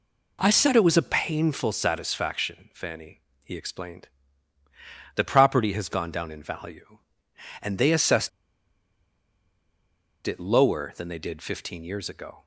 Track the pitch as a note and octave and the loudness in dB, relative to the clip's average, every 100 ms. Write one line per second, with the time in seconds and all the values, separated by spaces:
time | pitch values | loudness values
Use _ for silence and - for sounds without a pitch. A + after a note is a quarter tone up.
0 | _ _ _ - - - D4 B3 F3+ D#3+ | _ _ _ 0 2 4 6 6 6 4
1 | B2+ - - D#3 D#3+ C#3 A#2 - F#2 E2 | 2 -4 -2 0 0 2 -2 0 0 -2
2 | D#2+ - D#2+ - - - - - F2 D#2+ | -6 -4 -4 -4 -8 -8 -20 -12 -10 -10
3 | D#2 - _ _ - F2 - - F2 E2+ | -14 -20 _ _ -10 -10 -8 -10 -12 -12
4 | - _ _ _ _ _ _ _ - - | -20 _ _ _ _ _ _ _ -20 -20
5 | - - - C#3 C3+ C3 G#2+ G2 G2 F#2+ | -8 -4 4 6 8 6 2 -2 -4 -4
6 | E2+ E2+ E2 D2+ D#2 E2+ F#2 D#2 - A2 | -4 -6 -6 -10 -10 -10 -10 -16 -20 -20
7 | _ _ _ - - - G#2+ G2 C#3 D#3+ | _ _ _ -20 -20 -10 -6 0 2 2
8 | - A#2 - _ _ _ _ _ _ _ | 4 2 2 _ _ _ _ _ _ _
9 | _ _ _ _ _ _ _ _ _ _ | _ _ _ _ _ _ _ _ _ _
10 | _ _ - E2+ F#2 A#2+ C3+ D#2+ C#2+ - | _ _ -6 -6 2 4 4 2 -6 -10
11 | F2 E2+ E2+ D#2+ - F#2+ - F2 E2 G2+ | -8 -6 -8 -8 -8 -8 -8 -10 -8 -8
12 | F#2 D#2+ D#2 - | -8 -12 -16 -16